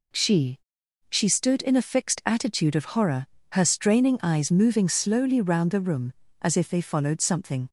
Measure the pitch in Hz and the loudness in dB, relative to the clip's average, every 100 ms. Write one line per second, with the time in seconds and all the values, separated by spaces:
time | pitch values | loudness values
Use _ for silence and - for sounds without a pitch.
0 | _ - - 190 131 131 _ _ _ _ | _ -4 2 2 0 -6 _ _ _ _
1 | _ - 202 - 262 269 - 262 - 262 | _ -2 0 0 0 0 2 0 2 -4
2 | - - - 226 240 - 156 151 - 226 | -2 -4 -2 -2 -2 -2 0 0 -4 -2
3 | 202 131 135 - _ 190 175 - 208 226 | 0 -2 -6 -18 _ 0 0 2 2 4
4 | 262 254 170 156 143 175 226 226 180 - | 2 0 0 0 2 4 4 2 0 0
5 | 202 226 262 254 180 170 170 202 185 139 | 0 0 2 0 2 2 2 0 -2 -4
6 | 123 - - _ 175 175 160 175 - 156 | -4 -10 -20 _ -2 0 0 -4 -2 -2
7 | 143 160 - 165 - 131 127 | -2 -2 -2 -2 -4 -6 -6